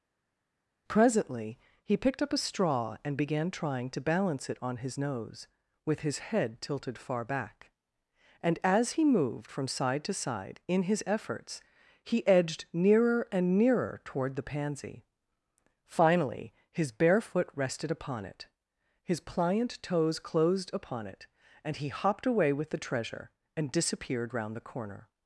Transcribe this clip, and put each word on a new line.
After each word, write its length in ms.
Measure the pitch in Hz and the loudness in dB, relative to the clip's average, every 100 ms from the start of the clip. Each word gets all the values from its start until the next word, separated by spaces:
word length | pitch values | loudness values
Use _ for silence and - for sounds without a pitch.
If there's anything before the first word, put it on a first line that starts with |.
| _ _ _ _ _ _ _ _ _ | _ _ _ _ _ _ _ _ _
Presently 680 | 208 240 220 160 123 110 120 _ _ | 4 6 4 0 -6 -8 -10 _ _
he 140 | - 202 | 0 2
picked 260 | 262 - | 2 0
up 100 | 285 | -2
a 60 | 294 | -2
straw 580 | - - 180 127 110 107 | -4 0 2 2 -2 -6
and 120 | 147 139 | -6 -2
began 340 | 147 151 165 | 0 0 -2
trying 400 | - 156 127 127 | -2 -4 -2 -4
to 100 | 143 | -4
balance 480 | 135 170 196 139 - | 0 2 2 -2 -6
it 100 | 117 | -6
on 180 | 127 120 | -4 -4
his 200 | 127 135 | -6 -4
nose, 500 | 143 127 107 - - _ _ _ | -4 -4 -8 -14 -20 _ _ _
with 160 | - 151 | -4 -2
his 180 | 156 - | -2 -4
head 440 | - 220 123 113 | -4 -2 -2 -4
tilted 360 | - 139 - 110 | -6 -6 -6 -10
far 280 | - 123 | -6 -6
back; 460 | 117 139 107 _ - _ _ _ _ _ _ _ | -4 -4 -6 _ -20 _ _ _ _ _ _ _
and 180 | 170 170 | 0 2
as 300 | 190 202 240 | 2 4 2
he 120 | - | 2
moved 440 | 302 226 127 123 - | 4 4 2 -2 -10
from 180 | - 131 | -6 -6
side 360 | - 131 139 | -2 0 0
to 100 | 151 | -4
side, 460 | 196 147 107 95 - - | -4 -4 -4 -6 -12 -2
in 160 | 185 | 0
his 200 | 180 214 - | 2 -2 0
efforts, 540 | 220 - 110 - - _ _ _ _ | -4 -4 -10 -10 -18 _ _ _ _
he 240 | - 233 - | -2 0 6
edged 380 | 185 165 160 - | 6 4 -6 -6
nearer 540 | 170 190 214 233 233 - | 2 6 6 6 2 0
and 260 | 185 180 190 | 0 4 6
nearer 440 | 247 226 107 107 | 6 4 0 -6
toward 320 | - 143 131 | -8 -4 -2
the 140 | 135 - | -4 -6
pansy; 560 | 147 147 143 101 - _ _ _ _ _ _ _ _ | -4 -4 -6 -10 -14 _ _ _ _ _ _ _ _
finally 680 | _ - 160 175 131 110 104 _ _ | _ 4 6 6 2 -4 -12 _ _
his 220 | - 147 | -4 -4
bare 300 | _ 165 202 | _ 4 4
foot 280 | - 180 170 | 2 -2 -2
rested 360 | - 131 - 151 | -4 -6 -4 -6
upon 340 | 165 - 120 | -6 -6 -8
it, 220 | 95 - - _ _ _ _ _ | -8 -14 -20 _ _ _ _ _
his 180 | - 170 | -4 -4
pliant 600 | - - 175 208 247 - | -2 -2 0 0 -2 -6
toes 380 | - 175 160 160 | -2 0 2 -2
closed 540 | - 165 160 190 185 | -2 2 2 2 -4
upon 340 | 202 - 123 101 | -10 -6 -8 -8
it, 200 | 98 - _ _ _ | -14 -20 _ _ _
and 140 | 147 143 | -8 -6
he 120 | 143 | -6
hopped 380 | - 196 208 262 | 0 0 0 0
away 240 | 226 151 | 2 2
with 200 | 143 156 | 2 -2
the 60 | - | -6
treasure 540 | - 123 113 - - _ _ - | -2 -4 -4 -10 -14 _ _ -6
and 140 | 143 | -2
disappeared 640 | 170 165 202 - 123 120 | 0 -2 -4 -4 -4 -2
round 220 | 120 107 110 | -4 -4 -8
the 120 | - | -8
corner. 420 | 135 104 104 117 _ | -8 -8 -10 -18 _